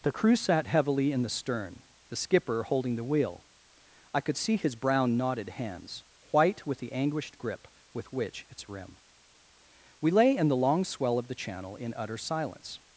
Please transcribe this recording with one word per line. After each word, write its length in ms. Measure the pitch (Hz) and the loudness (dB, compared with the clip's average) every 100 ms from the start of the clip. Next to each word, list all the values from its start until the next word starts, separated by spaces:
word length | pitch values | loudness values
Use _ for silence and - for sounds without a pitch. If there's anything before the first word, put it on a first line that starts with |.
The 80 | 147 | -2
crew 240 | - 220 | 2 4
sat 300 | 233 - 160 | 4 4 0
heavily 460 | 143 160 143 139 139 | 4 2 4 2 2
in 100 | 135 | 0
the 80 | 120 | -2
stern, 540 | - - 117 95 87 - _ _ | -4 -4 -4 -6 -12 -20 _ _
the 60 | |
skipper 480 | 117 - 185 - 113 | -8 2 2 2 -4
holding 320 | 110 135 123 | 0 -2 0
the 80 | 117 | -4
wheel. 420 | 120 151 110 87 - _ _ _ _ - - | 0 0 0 -4 -20 _ _ _ _ -20 -4
I 60 | 143 | -2
could 160 | - 139 | -2 -4
see 200 | - 220 | 0 0
his 180 | 147 | 0
brown, 400 | 117 131 135 127 | -2 0 2 2
knotted 360 | 120 127 123 101 | 2 0 -2 -6
hands 520 | - 113 87 82 - - _ - | -8 -8 -8 -12 -16 -18 _ 0
white 340 | 151 170 208 | 4 4 2
with 120 | 147 135 | -6 -6
the 160 | 120 | -6
anguished 440 | 123 143 147 - - | -2 -2 -2 -8 -8
grip 300 | 117 98 - _ _ | -8 -8 -12 _ _
with 180 | 120 - | -10 -8
which 320 | 131 101 - - | -6 -6 -8 -18
its 220 | - - | -18 -14
rim. 260 | 98 90 - _ _ _ _ _ _ _ _ - _ | -12 -14 -20 _ _ _ _ _ _ _ _ -20 _
We 120 | 156 | 2
lay 240 | 196 247 | 6 6
in 120 | 262 156 | 6 4
the 80 | |
long 300 | 127 127 165 | 4 4 2
swell 340 | 185 - 127 120 | 0 -2 0 0
of 80 | 123 | -2
the 80 | |
Channel 400 | 127 - 92 92 | -8 -8 -8 -10
in 180 | 104 117 113 | -10 -10 -8
utter 180 | 107 | -8
silence. 640 | 110 - 160 139 - - - _ | -8 -6 -4 -6 -8 -16 -18 _